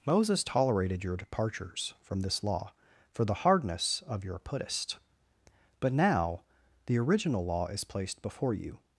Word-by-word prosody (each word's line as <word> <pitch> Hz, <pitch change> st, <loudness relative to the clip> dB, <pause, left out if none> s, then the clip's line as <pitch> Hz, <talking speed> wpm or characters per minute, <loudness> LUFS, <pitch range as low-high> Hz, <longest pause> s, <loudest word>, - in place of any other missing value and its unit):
Moses 200 Hz, +4 st, +4 dB
tolerated 95 Hz, -7 st, +2 dB
your 90 Hz, -1 st, -3 dB
departures 100 Hz, -1 st, -4 dB
from 100 Hz, -1 st, -4 dB
this 95 Hz, -1 st, 0 dB
law, -, -, -3 dB, 0.4 s
''for 115 Hz, -, +1 dB
the 105 Hz, +4 st, -2 dB
hardness 165 Hz, -, +4 dB
of 100 Hz, -2 st, -5 dB
your 95 Hz, -1 st, -7 dB
puttest;" 95 Hz, -, -3 dB, 0.9 s
but 130 Hz, 0 st, +3 dB
now, 110 Hz, -, +4 dB, 0.5 s
the 125 Hz, -, +2 dB
original 145 Hz, -, +3 dB
law 85 Hz, 0 st, -1 dB
is 100 Hz, +1 st, -4 dB
placed 95 Hz, -1 st, -6 dB
before -, -, -2 dB
you. -, -, -8 dB
100 Hz, 145 wpm, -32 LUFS, 95-135 Hz, 0.9 s, Moses